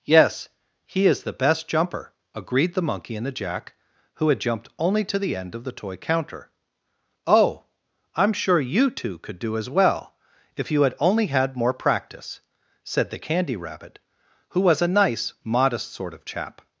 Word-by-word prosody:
"Yes, - - +5 0.4
he 190 +1 +1
is - - +5
the - - -6
best 160 0 +1
jumper," 165 +1 -2 0.2
agreed 145 +8 0
the 185 - 0
Monkey 150 -8 -4
and 110 +3 -5
the 140 - -3
Jack, 130 - -6 0.4
who 155 - +1
had 135 -6 +3
jumped 115 0 -3
only 200 +6 +2
to 200 +1 -1
the 195 - -2
end 95 -1 -8
of 115 0 -8
the 130 - -6
toy 100 -5 -9
counter. 160 - -3 0.8
"Oh, - - +5 0.5
I'm 200 +6 +3
sure 185 -4 +3
you 185 - +2
two 90 - -7
could 100 +2 -11
do 110 +3 -3
as 110 +2 -5
well 190 +8 +2 0.4
if - - -4
you 150 -1 +3
had 135 -3 +3
only 205 +8 +3
had 130 -3 0
more 125 +1 +2
practice," - - -3 0.4
said - - -1
the - - -7
Candy 160 -4 -1
Rabbit, 85 -5 -11 0.5
who 180 - +1
was 170 -5 +4
a 175 - +4
nice, 185 - +2
modest 120 +1 +1
sort - - -8
of - - -22
chap. - - -8
150 Hz, 180 wpm, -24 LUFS, 120-180 Hz, 0.8 s, Yes